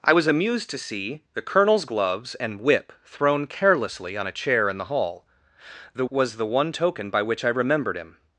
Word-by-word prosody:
I 155 - +7
was 170 0 +5
amused 200 +9 +1
to 140 - -5
see 110 +8 -7
the - - -5
Colonel's 200 -1 +4
gloves 105 -3 -2
and 110 -4 -6
whip 145 +5 +2
thrown 145 0 +1
carelessly 155 - +1
on 100 -1 -4
a 95 - -5
chair 100 - +2
in 95 - -3
the 95 - -6
hall. 85 0 -3 0.7
The 130 +1 -2
was 130 -4 0
the 115 - -2
one 135 +8 +1
token 160 - -2
by 105 +1 +1
which 115 +4 -3
I 120 - +2
remembered 130 +2 +1
him. 85 0 -13
125 Hz, 200 wpm, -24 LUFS, 100-155 Hz, 0.7 s, I